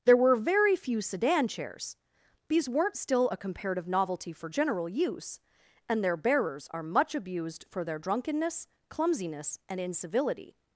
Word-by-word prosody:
There 245 0 +11
were 255 +1 +7
very 390 - +5
few 245 -10 -2
sedan 240 - +2
chairs; - - -7 0.5
these 315 -4 +2
weren't 330 +11 +1
still 250 -2 +2
a - - -4
comparative 185 -2 -4
novelty 185 -2 0
for 165 +1 -10
general 180 - 0
use, 310 - -3 0.5
and 225 -3 +1
their 175 -2 +2
bearers 160 - +1
are 165 0 -6
much 295 - +2
abused 175 - -6
for 180 -3 -5
their 160 -2 -4
drunkenness, 300 - -2 0.2
clumsiness, 185 - -2
and 190 -1 -5
incivility. 180 - -2
210 Hz, 150 wpm, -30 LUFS, 175-290 Hz, 0.5 s, There